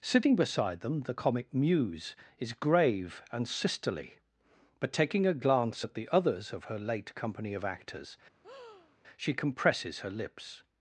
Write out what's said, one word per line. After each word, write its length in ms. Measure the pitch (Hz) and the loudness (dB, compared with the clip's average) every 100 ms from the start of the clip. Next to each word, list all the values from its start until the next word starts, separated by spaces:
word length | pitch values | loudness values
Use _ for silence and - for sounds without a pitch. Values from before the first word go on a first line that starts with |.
Sitting 320 | - 247 285 | 4 4 6
beside 440 | 214 147 - 101 87 | 6 4 2 0 -2
them 220 | 120 156 | -2 -2
the 120 | 127 | -2
Comic 400 | 123 143 120 - | 0 0 0 -2
Muse 640 | 131 147 175 110 80 - - - _ | 2 4 4 2 -4 -12 -16 -20 _
is 160 | 117 | -8
grave 680 | 117 151 170 151 98 90 - - | -2 4 4 4 2 -6 -10 -10
and 140 | 120 123 | -6 -4
sisterly. 680 | - - - - 82 65 - _ _ _ _ _ _ | -2 -2 -2 -4 -4 -10 -18 _ _ _ _ _ _
But 140 | 131 | -4
taking 320 | - 151 202 190 | 0 2 4 2
a 80 | |
glance 520 | 151 135 135 117 - | 2 4 4 2 -2
at 120 | 113 | -8
the 120 | - 110 | -8 2
others 420 | 180 175 95 104 | 2 4 -2 -6
of 120 | 101 | -10
her 140 | - 110 | -8 -6
late 360 | 104 110 - | -4 -4 -6
company 400 | - 113 98 107 | -8 -6 -6 -6
of 100 | 101 | -4
actors, 540 | 98 90 - 76 71 - - _ 392 539 466 403 339 _ - | -4 -6 -12 -12 -14 -18 -20 _ -20 -18 -18 -20 _ _ -20
she 200 | - - | -6 -4
compresses 640 | 135 147 131 165 139 87 - | -2 -2 2 2 2 -8 -8
her 120 | 101 | -8
lips. 520 | 104 101 - - - _ _ | -6 -8 -10 -18 -18 _ _